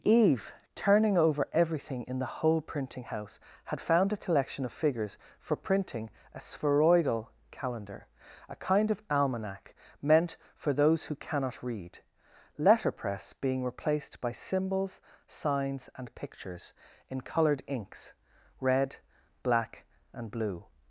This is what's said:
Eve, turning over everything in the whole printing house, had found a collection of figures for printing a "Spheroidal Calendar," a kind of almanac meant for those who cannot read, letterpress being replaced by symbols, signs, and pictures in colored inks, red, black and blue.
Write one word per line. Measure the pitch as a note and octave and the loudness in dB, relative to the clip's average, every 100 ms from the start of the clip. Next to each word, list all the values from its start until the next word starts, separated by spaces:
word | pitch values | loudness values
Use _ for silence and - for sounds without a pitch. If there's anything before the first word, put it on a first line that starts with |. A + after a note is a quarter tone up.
Eve, | - A#3 G#3 B2 - - _ | 4 6 6 2 -2 -20 _
turning | - - G#3 G#3+ | -4 2 4 4
over | F#3+ D#3+ C#3+ - | 4 4 2 0
everything | D#3+ E3 D#3 - B2+ - | 2 0 -2 -4 -8 -4
in | B2+ | -4
the | B2+ - | -4 0
whole | D#3+ D#3+ | 2 2
printing | D#3 D3+ C3+ - | 0 -6 -6 -8
house, | A#2+ A2 G#2+ - - - | -6 -8 -8 -14 -18 -20
had | - C#3+ | -8 -6
found | - E3 G3 | 2 2 2
a | G#3 | -2
collection | - D#3 C3 - | 0 0 0 -4
of | B2+ | -6
figures | - D#3 A#2+ G#2+ - - - | 0 0 0 -4 -6 -20 -20
for | - | -6
printing | D3+ - G3 F#3 A2+ A2+ - - | -4 0 0 0 -6 -8 -14 -18
a | D3+ | -12
"Spheroidal | - - D3 C#3+ D#3 F3 D3 A#2 A2+ _ _ | -10 -2 2 4 6 6 4 -2 -4 _ _
Calendar," | - B2+ A#2+ G#2 G2 - _ - - - | -6 -6 -4 -8 -12 -14 _ -20 -20 -16
a | |
kind | - - G3 G#3+ | -12 0 2 2
of | G3+ _ | -2 _
almanac | C#3+ C#3 A#2+ G#2+ G2 - _ - - | 2 2 0 -6 -10 -16 _ -20 -6
meant | D3 D#3 E3+ - - | 6 6 6 -6 -14
for | _ - | _ -2
those | C3+ D3 D#3+ | 4 4 4
who | - | 0
cannot | D3 - D3 C3+ - | -8 -4 -2 -2 -4
read, | B2+ A2 F2 - _ _ _ - _ - | -6 -6 -8 -16 _ _ _ -20 _ 0
letterpress | D#3+ A3+ D3+ - G#2 G2 - | 4 4 2 -2 -4 -4 -8
being | - C3+ C3 | -4 -2 -2
replaced | B2+ B2 D#3 D3+ - - | -4 -4 -2 -2 -4 -6
by | A#2+ | -6
symbols, | - - F#3+ F#3+ F#3+ F#3+ - _ - _ | -6 -4 -2 -2 -2 -4 -8 _ -20 _
signs, | - D3+ C#3 C#3 C3+ - | -4 -2 0 -2 -4 -8
and | - B2+ | -12 -12
pictures | - - - G2 F2 - _ - - _ | -10 -12 -10 -10 -10 -12 _ -20 -20 _
in | C3 | -8
colored | - - D#3 C#3+ - | -4 0 2 0 -2
inks, | C3 G2+ - - _ _ _ _ _ | -6 -6 -10 -12 _ _ _ _ _
red, | C3 C3 C3+ - _ _ _ _ | 0 2 0 -6 _ _ _ _
black | B2 A#2 A2+ - _ _ _ | 2 2 0 -14 _ _ _
and | B2+ A2+ | -10 -8
blue. | A#2 G#2+ F2 - _ _ | -2 -2 -4 -10 _ _